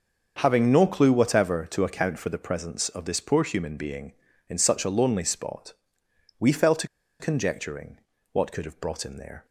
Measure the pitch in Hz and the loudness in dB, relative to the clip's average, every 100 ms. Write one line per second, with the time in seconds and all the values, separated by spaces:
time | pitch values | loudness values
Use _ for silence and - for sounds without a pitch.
0 | _ _ _ - 139 123 120 139 185 - | _ _ _ 0 2 4 6 6 4 4
1 | 135 123 113 110 92 85 80 - 92 - | 4 6 4 4 2 -2 -4 -2 -2 0
2 | 92 78 87 82 - 87 85 - - 90 | -2 -2 -6 -8 -4 -6 -6 -6 -6 -6
3 | 82 85 - 151 160 101 80 73 73 69 | -6 -6 0 0 2 -4 -4 -8 -8 -8
4 | 69 _ _ _ _ 87 - - 98 101 | -12 _ _ _ _ 0 0 0 0 2
5 | 127 101 85 - - - - _ _ _ | 2 0 -2 -6 -8 -10 -18 _ _ _
6 | _ _ _ _ 117 147 160 160 - _ | _ _ _ _ 0 4 2 2 -2 _
7 | _ _ - 147 98 - - 73 76 - | _ _ -4 -2 -2 -4 -10 -10 -14 -20
8 | _ _ _ - 82 - 78 - 85 80 | _ _ _ -2 -2 -4 -10 -8 -8 -6
9 | - 69 - - _ | -10 -12 -16 -18 _